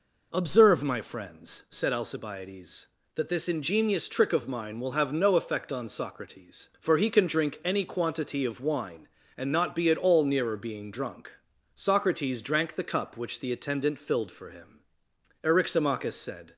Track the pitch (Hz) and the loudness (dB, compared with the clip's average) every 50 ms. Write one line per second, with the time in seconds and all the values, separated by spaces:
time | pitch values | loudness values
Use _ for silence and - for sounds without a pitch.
0 | _ _ _ _ _ _ - 185 180 156 147 220 220 208 180 123 139 139 127 117 | _ _ _ _ _ _ -4 -2 0 6 8 10 10 10 8 6 2 -2 -2 -2
1 | 101 - - 113 101 92 80 80 - - - - - _ - - - 143 123 120 | -4 -6 -8 -8 -8 -10 -12 -14 -8 -6 -6 -6 -6 _ -2 0 0 0 0 0
2 | 117 - - 117 110 107 98 95 95 95 95 95 90 - - - - _ _ _ | -2 -4 -4 -6 -8 -8 -8 -8 -10 -10 -12 -12 -8 -4 -4 -4 -4 _ _ _
3 | _ _ _ - 156 - 180 165 - - 170 160 139 165 196 220 220 220 202 165 | _ _ _ -6 -2 -2 0 0 0 0 -2 -2 -2 0 0 2 2 2 0 0
4 | - - - - 220 - 180 147 - 131 131 120 107 107 110 117 123 135 127 151 | 0 -2 4 2 4 4 4 -2 0 -2 -6 -6 -6 -8 -8 -6 -6 -2 0 0
5 | 147 131 143 160 190 202 190 165 - - 156 131 - - 139 127 120 107 - - | 0 0 0 2 2 4 4 4 2 0 -4 -4 -4 -6 -6 -6 -4 -4 -4 -4
6 | 127 98 - - 101 - - 95 90 87 - - - - _ _ - 165 156 156 | -4 -8 -8 -12 -14 -14 -14 -20 -16 -10 -8 -10 -10 -10 _ _ 2 2 2 4
7 | 170 196 - 220 190 - 160 160 151 147 - - - 175 196 202 190 - - 185 | 4 4 4 2 2 4 2 0 0 0 -4 -4 -4 -2 -2 -2 -4 -2 -2 -2
8 | 170 160 147 170 151 - - 143 135 120 110 - 127 151 151 131 107 92 85 80 | -2 -2 -2 -2 -4 -4 -2 -2 -2 -2 -4 -4 -4 -2 -2 -2 -4 -6 -12 -16
9 | - _ _ _ _ _ _ - 131 139 147 165 175 156 127 170 170 160 160 160 | -20 _ _ _ _ _ _ -8 -4 0 0 0 0 0 -2 0 2 2 2 4
10 | - 185 175 160 147 139 139 135 123 113 110 104 101 113 107 104 104 107 101 120 | 4 6 6 6 6 4 2 2 0 0 -4 -4 -6 -8 -8 -8 -10 -10 -8 -6
11 | 139 117 90 - - - - _ _ _ _ _ _ _ _ - - 196 196 202 | -6 -6 -8 -12 -18 -20 -20 _ _ _ _ _ _ _ _ -2 2 2 2 4
12 | - 190 160 - 143 131 131 117 107 - 151 151 165 160 - - 170 - - 143 | 2 0 0 0 -2 -2 -4 -4 -2 0 0 0 0 0 -4 -6 -6 -2 -2 -4
13 | 101 - - 117 120 113 - - - 123 123 117 - 143 143 143 131 147 147 - | -4 -4 -8 -8 -6 -6 -6 -6 -4 -6 -6 -4 -4 -4 -4 0 0 -2 -2 -4
14 | - - 147 120 110 92 - - 92 87 85 87 82 76 76 _ _ _ _ _ | -4 -2 -2 -2 -2 -4 -8 -16 -16 -14 -14 -16 -20 -20 -20 _ _ _ _ _
15 | _ _ _ _ _ - _ _ - 156 165 180 170 - - 170 151 143 131 - | _ _ _ _ _ -20 _ _ 0 2 2 4 4 4 2 2 2 0 -2 -2
16 | - 120 - - - 127 98 85 85 - - | -2 -2 -2 -2 -2 -4 -8 -12 -18 -20 -20